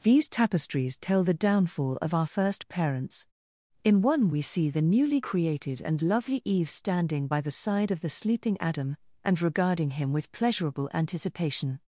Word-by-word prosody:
These 275 Hz, +8 st, +6 dB
tapestries 145 Hz, -, 0 dB
tell 190 Hz, 0 st, +1 dB
the 185 Hz, 0 st, +3 dB
downfall 170 Hz, -8 st, +1 dB
of 160 Hz, -, -4 dB
our 165 Hz, -1 st, +2 dB
first 195 Hz, +5 st, -1 dB
parents. 145 Hz, -7 st, -3 dB, 0.6 s
In 205 Hz, -3 st, +5 dB
one 265 Hz, -, +4 dB
we 150 Hz, -1 st, -1 dB
see 155 Hz, +1 st, +1 dB
the 155 Hz, +2 st, -1 dB
newly 270 Hz, -, +3 dB
created 155 Hz, -, -2 dB
and 155 Hz, 0 st, -2 dB
lovely 235 Hz, +8 st, 0 dB
Eve 185 Hz, -5 st, 0 dB
standing 160 Hz, -5 st, -1 dB
by 150 Hz, +1 st, 0 dB
the 145 Hz, 0 st, -4 dB
side 205 Hz, +5 st, +2 dB
of 180 Hz, -, -3 dB
the 165 Hz, -, -4 dB
sleeping 220 Hz, -, 0 dB
Adam, 145 Hz, -4 st, -3 dB, 0.3 s
and 185 Hz, -4 st, +2 dB
regarding 170 Hz, -3 st, +1 dB
him 140 Hz, -1 st, -3 dB
with 150 Hz, +1 st, -3 dB
pleasurable 160 Hz, -, -1 dB
anticipation. 160 Hz, -4 st, -2 dB
170 Hz, 165 wpm, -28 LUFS, 150-200 Hz, 0.6 s, These